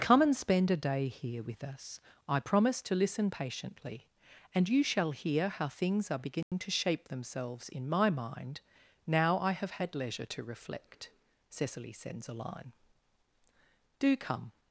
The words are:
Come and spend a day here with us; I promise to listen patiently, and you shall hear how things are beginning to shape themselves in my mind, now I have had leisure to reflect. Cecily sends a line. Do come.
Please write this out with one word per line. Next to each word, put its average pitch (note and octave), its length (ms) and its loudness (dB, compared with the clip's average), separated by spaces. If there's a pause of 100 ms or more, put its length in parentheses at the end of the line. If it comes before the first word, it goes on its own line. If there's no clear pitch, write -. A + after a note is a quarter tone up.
Come C4 220 8
and D4 120 6
spend F#3 360 4
a F3+ 60 4
day C#3 320 0
here A#2+ 340 -6
with A2+ 200 -8
us; - 380 -12 (260)
I C#3+ 120 2
promise G#3+ 460 4
to F#3+ 120 0
listen G3 340 2
patiently, - 760 -8 (460)
and F#3 140 4
you C4 140 6
shall E3+ 300 2
hear D3+ 380 0
how D#3+ 180 -2
things F#3+ 420 0
are C#3 80 0
beginning D3+ 420 -4
to - 120 -6
shape - 380 0
themselves B2 580 -6
in C3 220 -6
my G3+ 200 4
mind, C3 520 -6 (440)
now D#3+ 340 4
I F#3+ 120 2
have F3 200 -4
had F3+ 220 -4
leisure B2 320 -4
to A#2 200 -8
reflect. - 640 -10 (400)
Cecily A#2+ 440 -6
sends A#2+ 360 -12
a A#2+ 60 -8
line. - 380 -10 (1300)
Do C#4 160 6
come. A#2 360 -6 (200)